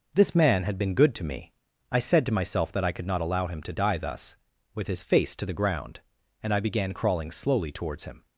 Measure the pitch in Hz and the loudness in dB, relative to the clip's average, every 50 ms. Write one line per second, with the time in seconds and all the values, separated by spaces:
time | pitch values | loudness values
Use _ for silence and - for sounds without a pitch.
0 | _ _ _ 170 202 - - 170 165 135 104 92 87 101 98 92 101 98 92 90 | _ _ _ 4 4 6 6 4 6 6 4 4 0 -2 -2 -2 -2 0 4 4
1 | 143 147 110 - 92 76 67 57 - _ _ _ _ _ _ _ _ _ - 123 | 4 4 4 -2 -6 -6 -6 -8 -10 _ _ _ _ _ _ _ _ _ -2 0
2 | - - - 160 123 117 110 98 92 - - 95 85 - - 98 90 90 87 - | 2 4 2 2 2 2 0 0 0 0 0 0 -2 -2 -2 -2 -2 -2 -2 -4
3 | 87 90 95 87 82 85 90 92 92 85 87 78 76 - 82 92 98 104 92 80 | -4 -2 -2 -2 0 0 -2 -2 -2 -4 -6 -8 -8 -8 -4 -2 0 0 0 -2
4 | - 73 62 - - - - _ _ _ _ _ _ _ _ 107 98 - 95 - | -4 -6 -4 -4 -4 -6 -6 _ _ _ _ _ _ _ _ -6 -4 -2 -4 -4
5 | - - 185 156 76 - - - - 90 87 82 101 98 87 73 55 - - - | 0 2 2 2 4 2 -4 -4 -4 -6 -2 -2 0 0 0 -2 -6 -10 -16 -18
6 | _ _ _ _ _ _ _ _ - 110 104 101 101 107 98 110 98 95 92 - | _ _ _ _ _ _ _ _ -2 -2 0 0 0 0 0 0 -2 -2 -4 -2
7 | - 107 92 85 78 76 - - - 139 139 113 85 76 - - 85 78 73 - | 0 0 0 0 -2 -2 -4 -2 0 0 0 0 0 -4 -6 -6 -6 -6 -6 -6
8 | - - 64 67 _ _ _ | -8 -12 -12 -16 _ _ _